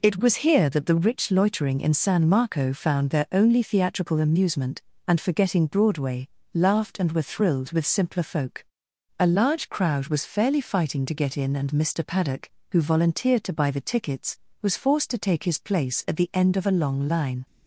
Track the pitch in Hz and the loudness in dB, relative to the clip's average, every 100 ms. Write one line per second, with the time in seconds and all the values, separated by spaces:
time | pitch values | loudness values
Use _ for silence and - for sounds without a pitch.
0 | 214 190 240 - 302 294 147 147 143 165 | 2 4 0 2 2 4 4 0 0 2
1 | 190 - - 190 208 - 139 135 156 151 | 2 -2 0 2 2 0 -2 0 0 0
2 | - 180 160 208 247 151 131 135 160 143 | 0 2 4 2 0 -2 -2 -2 -2 0
3 | 139 151 151 185 226 240 220 202 180 - | 0 -2 0 2 4 2 2 0 0 -2
4 | 170 156 151 165 185 147 127 - - - | -2 0 2 2 0 0 -4 -6 -16 -10
5 | - 170 - 165 190 180 156 196 214 165 | 0 0 0 0 0 2 0 2 2 0
6 | 135 127 127 - _ 170 180 214 208 - | -4 -4 -8 -16 _ 0 2 2 -2 -2
7 | 175 160 147 - 202 135 131 165 151 - | -2 0 -4 0 0 0 0 -2 -2 -2
8 | 175 - 160 160 131 - _ _ _ _ | -2 -2 -4 -2 -4 -8 _ _ _ _
9 | _ - 175 180 254 320 - - 175 143 | _ 0 2 2 2 0 -6 -2 0 0
10 | 135 151 - - 247 294 - 190 156 139 | -2 -4 -2 0 0 0 -2 -2 0 -2
11 | 135 151 139 143 135 139 139 147 156 - | -4 -2 -2 -2 -2 -2 -2 0 -2 -4
12 | - 185 156 131 - - _ 175 151 160 | -2 -2 -2 -4 -10 -20 _ 0 2 2
13 | 170 - 254 240 - 160 143 139 - 240 | 2 2 0 0 -2 -2 -2 -2 -4 -4
14 | - 131 - - - - 202 - 269 294 | -4 -6 -8 -12 -20 -6 -4 -2 0 0
15 | - 233 202 170 180 156 - 190 131 - | -2 -4 -2 0 -2 -4 -2 -2 -2 -4
16 | - 156 175 185 185 185 190 185 143 135 | -6 -2 0 2 2 2 0 0 0 -2
17 | 143 165 139 127 131 _ | 0 -2 -2 -4 -10 _